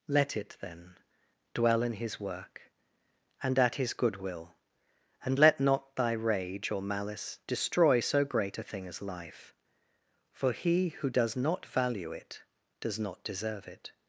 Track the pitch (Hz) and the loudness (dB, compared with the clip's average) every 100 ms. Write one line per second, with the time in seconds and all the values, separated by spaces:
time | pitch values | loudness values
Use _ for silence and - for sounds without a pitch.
0 | - 143 143 110 - - - 85 90 90 | 2 2 2 -2 -6 -10 -10 -10 -14 -20
1 | _ _ _ _ _ - 117 117 120 104 | _ _ _ _ _ 2 4 4 2 -2
2 | 113 - 98 90 - - - _ _ _ | -6 -4 -6 -6 -10 -18 -20 _ _ _
3 | _ _ _ _ 131 127 123 - 127 - | _ _ _ _ 0 4 4 2 -4 0
4 | 120 95 95 85 85 _ _ _ _ _ | 0 0 -6 -6 -10 _ _ _ _ _
5 | _ _ 131 135 156 - 139 135 - - | _ _ -2 6 6 6 2 2 0 -2
6 | 120 113 113 101 92 98 - 101 98 101 | 0 0 0 0 -2 -6 -4 -4 -2 -2
7 | 104 104 - - - 123 - - 160 123 | -4 -6 -12 -12 -6 -4 -2 4 6 4
8 | - 143 139 117 101 - - 101 92 87 | 2 0 2 0 0 -4 -8 -8 -8 -8
9 | 98 90 85 - - _ _ _ _ _ | -8 -8 -10 -16 -20 _ _ _ _ _
10 | _ _ _ - 131 117 170 175 185 - | _ _ _ -2 -2 0 2 2 0 -2
11 | 135 127 117 127 139 180 - 135 127 110 | 0 2 2 0 -2 -2 -2 0 0 -2
12 | 82 82 - - - _ _ _ 117 101 | -6 -8 -12 -18 -18 _ _ _ -6 -2
13 | 104 - - 95 110 104 92 87 - _ | -4 -6 -10 -6 -6 -6 -10 -16 -18 _